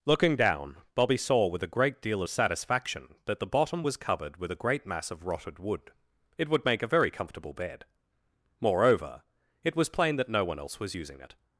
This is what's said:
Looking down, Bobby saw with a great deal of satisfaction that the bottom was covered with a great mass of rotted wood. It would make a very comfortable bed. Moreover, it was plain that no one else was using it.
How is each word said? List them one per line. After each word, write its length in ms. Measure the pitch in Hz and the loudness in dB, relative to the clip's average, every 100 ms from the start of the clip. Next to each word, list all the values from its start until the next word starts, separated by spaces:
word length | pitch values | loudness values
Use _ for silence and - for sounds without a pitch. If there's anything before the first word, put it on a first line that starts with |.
Looking 320 | - 151 175 | 2 4 4
down, 420 | 139 110 73 71 69 _ | 4 2 2 -6 -14 _
Bobby 200 | - 123 | 0 2
saw 300 | 131 - 127 | 2 4 4
with 160 | 98 87 | 4 0
a 60 | 87 | -4
great 340 | 117 139 - | 0 0 0
deal 220 | 110 104 | -4 -2
of 80 | 87 | -2
satisfaction 840 | - 110 85 - 123 - - 64 - - | 0 0 0 -2 -2 -2 -10 -12 -12 -6
that 140 | 104 | -4
the 60 | 95 | 0
bottom 380 | 135 151 170 | 0 0 0
was 140 | 151 127 | -4 -4
covered 420 | - 90 76 80 | -4 -2 -4 -8
with 140 | 87 | -8
a 40 | 87 | -4
great 300 | 120 143 98 | -2 -4 -4
mass 240 | 82 - | -8 -6
of 140 | 85 | -8
rotted 340 | 87 82 - 78 | -6 -6 -6 -10
wood. 320 | 95 92 - _ _ _ _ - | -6 -6 -8 _ _ _ _ -8
It 100 | 156 | 0
would 160 | 151 | 2
make 200 | 131 113 | 2 0
a 40 | 117 | 2
very 220 | 165 117 | 2 2
comfortable 420 | - 90 - 78 | -2 -8 -6 -12
bed. 320 | 69 90 - - _ _ _ _ _ _ _ | -6 -8 -8 -20 _ _ _ _ _ _ _
Moreover, 640 | 113 90 120 101 73 64 _ _ _ _ | 0 4 4 4 0 -14 _ _ _ _
it 120 | 165 165 | -4 -2
was 140 | 160 | -2
plain 260 | - 160 147 | 0 0 0
that 120 | 123 | 0
no 140 | 110 | 0
one 160 | 90 73 | 0 -4
else 200 | 71 - | -8 -8
was 140 | 101 | -8
using 300 | 90 73 69 | -6 -10 -12
it. 140 | 67 - _ | -18 -20 _